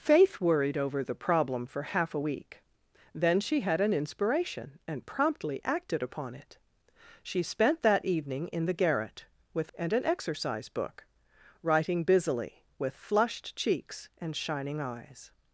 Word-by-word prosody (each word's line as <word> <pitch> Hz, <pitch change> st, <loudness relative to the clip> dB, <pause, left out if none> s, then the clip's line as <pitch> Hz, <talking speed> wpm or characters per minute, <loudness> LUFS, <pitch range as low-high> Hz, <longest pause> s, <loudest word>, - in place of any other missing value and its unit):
Faith 340 Hz, -, +7 dB
worried 150 Hz, -4 st, +3 dB
over 140 Hz, 0 st, -1 dB
the 125 Hz, -, -4 dB
problem 130 Hz, -7 st, +1 dB
for 140 Hz, +5 st, -6 dB
half 170 Hz, -4 st, +1 dB
a -, -, 0 dB
week. 145 Hz, -2 st, -5 dB, 0.5 s
Then 170 Hz, +3 st, +4 dB
she 290 Hz, +7 st, 0 dB
had 160 Hz, +3 st, +1 dB
an 205 Hz, +1 st, +4 dB
inspiration 210 Hz, -, -1 dB
and -, -, -6 dB
promptly 275 Hz, -, -1 dB
acted 350 Hz, +3 st, -1 dB
upon -, -, -8 dB
it. -, -, -19 dB, 0.6 s
She 180 Hz, -1 st, -2 dB
spent 240 Hz, -, +2 dB
that 210 Hz, -3 st, +5 dB
evening 155 Hz, -4 st, -2 dB
in 165 Hz, 0 st, -2 dB
the 180 Hz, -2 st, -1 dB
garret, 150 Hz, -, +1 dB, 0.3 s
with 160 Hz, -1 st, -3 dB
and 170 Hz, +5 st, -2 dB
an 245 Hz, -, +3 dB
exercise 345 Hz, +4 st, -2 dB
book, -, -, -6 dB, 0.6 s
writing 165 Hz, +1 st, +2 dB
busily, 170 Hz, -10 st, +2 dB, 0.2 s
with 135 Hz, -1 st, -3 dB
flushed 220 Hz, +3 st, 0 dB
cheeks -, -, -2 dB
and 160 Hz, -3 st, -6 dB
shining 145 Hz, -1 st, -3 dB
eyes. 125 Hz, -1 st, -9 dB
165 Hz, 150 wpm, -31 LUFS, 145-205 Hz, 0.6 s, Faith